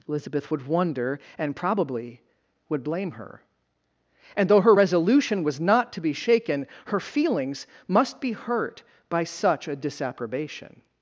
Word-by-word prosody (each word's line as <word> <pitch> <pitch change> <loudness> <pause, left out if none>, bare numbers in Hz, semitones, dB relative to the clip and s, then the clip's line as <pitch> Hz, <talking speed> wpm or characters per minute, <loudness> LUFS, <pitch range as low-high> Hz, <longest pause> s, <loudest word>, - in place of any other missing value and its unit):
Elizabeth 150 0 -5
would 150 -4 -3
wonder, 145 -5 -1 0.2
and 145 -3 -3
probably 130 - -3 0.5
would 150 -5 -3
blame 170 +3 -4
her; - - -16 0.9
and 200 -2 +3
though 205 -1 +8
her 220 +2 +9
resolution 200 - +5
was 150 -1 -2
not 225 +7 +4
to 195 - -9
be 160 -3 0
shaken, 155 - +1 0.2
her 200 -2 -1
feelings 160 - -2 0.2
must 220 +8 +2
be 255 -3 -2
hurt 235 +2 -4 0.3
by 170 -1 0
such 170 0 0
a 145 - -4
disapprobation. 135 -1 -7
165 Hz, 140 wpm, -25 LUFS, 145-205 Hz, 0.9 s, her